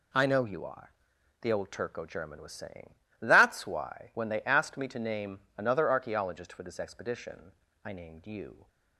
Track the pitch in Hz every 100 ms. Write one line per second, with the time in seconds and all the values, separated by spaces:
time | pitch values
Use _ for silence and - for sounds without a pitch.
0 | _ 131 135 135 117 85 67 - - _
1 | _ _ _ _ 117 107 95 - 85 -
2 | 82 92 78 78 78 - 80 - - _
3 | _ _ 113 175 233 - - 80 69 -
4 | - - 110 107 - 143 156 - 135 120
5 | 113 107 104 98 _ - 107 135 147 131
6 | 127 107 95 85 90 - 90 - 85 -
7 | 104 120 - - 87 _ _ _ 110 95
8 | 82 80 104 104 71 53 - _ _